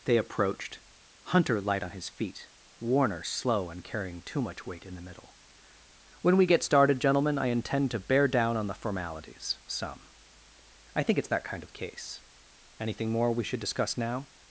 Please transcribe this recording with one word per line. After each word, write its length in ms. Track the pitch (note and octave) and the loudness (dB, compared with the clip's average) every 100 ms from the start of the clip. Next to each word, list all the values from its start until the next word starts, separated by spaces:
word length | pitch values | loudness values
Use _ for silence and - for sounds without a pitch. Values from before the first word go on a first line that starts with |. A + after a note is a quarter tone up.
They 120 | - A#2 | 4 2
approached, 600 | - - G2 - - - - - - - | 2 -2 -2 -2 -10 -14 -20 -20 -20 -20
Hunter 360 | - F3 E3+ G#2+ | 0 2 4 0
light 220 | G2+ G2 | 0 -2
on 80 | F2+ | -4
his 180 | F#2 - | -8 -14
feet, 400 | - G2+ - - - - - | -6 -8 -8 -20 -20 -20 -8
Warner 420 | A#2 C3+ B2+ F2+ | 0 2 2 0
slow 480 | - - B2+ A2 F2+ | -6 -4 0 0 -2
and 140 | F2 | -8
carrying 400 | - A2 F#2+ F2 | -8 -6 -6 -10
too 180 | - D3 | -6 -4
much 240 | G#2+ E2 | -4 -6
weight 180 | - E2+ | -12 -12
in 120 | F#2 | -12
the 60 | F2+ | -12
middle. 340 | F2+ F2+ - - - - - - - - - - | -12 -16 -20 -20 -20 -20 -20 -20 -20 -20 -20 -2
"When 140 | F3 F#3 | 4 6
we 100 | F3+ | 6
get 160 | E3+ | 4
started, 360 | - C#3+ C#3 C3 | 6 6 6 6
gentlemen, 380 | C#3 C#3 D3+ C#3+ | 4 4 2 0
I 100 | C3 | 0
intend 440 | A#2+ - C#3+ C3+ | 0 0 0 0
to 80 | G#2 | -2
bear 280 | - C3+ C#3+ | 2 4 4
down 300 | B2+ A#2 A#2 | 4 2 0
on 80 | |
the 80 | G#2 | -2
formalities, 840 | - A2+ G2 F2 D#2+ - - - - - | -4 -4 -4 -4 -8 -12 -14 -10 -10 -8
some. 400 | - D#2+ C2+ - - - - - - - - - | -8 -8 -10 -18 -20 -20 -20 -20 -20 -20 -20 -6
I 80 | D#3 | -2
think 160 | D3 E3 | 2 0
it's 80 | - | 0
that 160 | A2 | -2
kind 200 | - F2+ | -2 -10
of 100 | E2 | -12
case. 500 | - F2+ - - - - - - - - - | -10 -10 -10 -14 -16 -20 -20 -20 -20 -20 -8
Anything 320 | A2 G#2 A2+ | -6 -2 -2
more 200 | A2+ A#2+ | 2 2
we 120 | A#2 | 0
should 160 | A2 A#2+ | -2 -4
discuss 360 | G#2 - A2 | -4 -2 -2
now?" 300 | - A#2 B2+ C#3 - - | -2 -4 -4 -10 -20 -20